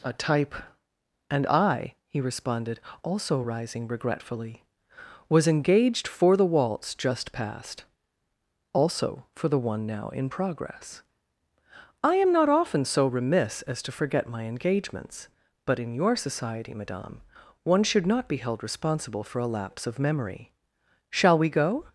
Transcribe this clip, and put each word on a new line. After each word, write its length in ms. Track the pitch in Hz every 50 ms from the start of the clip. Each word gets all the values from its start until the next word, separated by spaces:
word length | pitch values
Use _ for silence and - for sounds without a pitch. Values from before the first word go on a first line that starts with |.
| -
a 100 | 127 120
type 420 | - - - 151 147 143 - - - - - _ _ _ _ _ _ _ _ _ _ _ _
And 180 | 143 143 139
I," 480 | - - 156 202 202 139 - - - _ _ _
he 120 | _ - 143
responded, 600 | 127 127 - - _ 131 120 117 117 113 113 - - - - - -
also 380 | 160 185 208 - - 156 135
rising 480 | 123 117 113 117 117 113 - 120 117
regretfully," 760 | 113 120 113 - 123 95 76 - - 120 113 113 113 113 - _ _ _ _ _ _ _ - - - - - _ _
was 180 | 156 165 151
engaged 600 | 165 156 151 135 - 185 214 240 254 233 - -
for 280 | - - - 175 180 190
the 100 | 196 196
waltz 500 | 175 165 151 127 113 104 - - - -
just 380 | - - 131 127 - - - -
past; 520 | - 113 104 110 110 - - - - - _ _ _ _ _ _ _ _ _ _ _ _ _ _ _ _ _ -
also 520 | - 143 170 - - - - - 131 - _ _
for 120 | - -
the 120 | 156 147 135
one 260 | 120 117 107 107 110
now 240 | 107 110 107 110 107
in 200 | - 131 131
progress. 760 | 131 - - 190 190 160 - - - - - - - - - _ _ _ _ _ _ _ _ _ _ _ _ _ _ - - - _ _ _ -
I 120 | 294 359
am 160 | 381 392 370
not 180 | 349 330 311 196
often 360 | 190 320 349 - - 151 131
so 220 | - - 147 135
remiss 580 | 131 120 127 123 131 170 185 123 104 - - -
as 180 | - 131 -
to 100 | - -
forget 380 | - - 156 135 151 139 - -
my 140 | 117 113 113
engagements, 840 | 113 117 120 - 180 190 202 190 - - 80 - - - - - _ _ _ _ _ _ _ _
but 140 | - 131 123
in 160 | 120 117 117
your 200 | 123 165 220 247
society, 580 | 226 - 139 - - 127 113 113 113 113 - 131
Madame, 480 | 107 101 - 95 92 - - - - - _ _ - - - _ _ _
one 200 | 160 180 196 214
should 220 | - - 214 165
not 220 | 180 226 254 -
be 100 | - 151
held 240 | 123 110 127 113 104
responsible 640 | - 110 - - - 156 156 156 - 120 107 104 107
for 160 | - - 123
a 80 | 120
lapse 400 | 120 113 104 98 95 - - -
of 100 | 120 117
memory. 560 | - 139 147 160 147 117 95 95 - 117 _ _ _ _ _ _ _ _ _ _ _ _ _
Shall 280 | - - - 185 170
we 120 | 156 160 160
go?" 340 | 135 160 147 170 226 302 - -